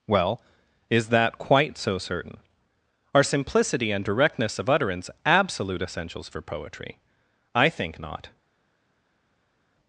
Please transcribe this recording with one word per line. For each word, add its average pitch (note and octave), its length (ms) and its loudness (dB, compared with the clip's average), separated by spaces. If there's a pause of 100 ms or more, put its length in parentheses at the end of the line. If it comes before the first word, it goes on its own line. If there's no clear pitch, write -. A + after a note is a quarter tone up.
Well, G2+ 340 2 (480)
is A2+ 200 2
that A2+ 280 4
quite C#3 400 2
so G2 200 -2
certain? - 400 -8 (760)
Are C#3 100 8
simplicity C#3 680 0
and G2+ 140 -2
directness A#2 540 0
of G#2+ 100 -2
utterance G#2+ 400 0 (160)
absolute D3+ 560 0
essentials E2 480 -8
for D#2 120 -10
poetry? - 560 -12 (560)
I C3 160 4
think E2+ 300 -6
not. D#2 320 -12 (1600)